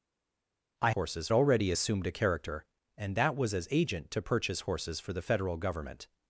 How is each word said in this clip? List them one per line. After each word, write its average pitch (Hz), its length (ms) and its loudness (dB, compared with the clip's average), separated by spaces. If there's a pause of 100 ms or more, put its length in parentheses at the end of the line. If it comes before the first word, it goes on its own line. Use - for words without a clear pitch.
(800)
I 117 120 2
horses 85 420 -2
already 113 400 6
assumed 95 340 0
a 92 60 0
character, 82 560 -2 (280)
and 98 200 -6
that 127 200 2
was 120 200 0
as 87 160 -2
agent 135 400 0
to 110 100 -2
purchase 101 400 -2
horses 82 380 -4
for 95 160 -8
the 87 80 -4
Federal 95 340 0
Government. 80 500 -6 (220)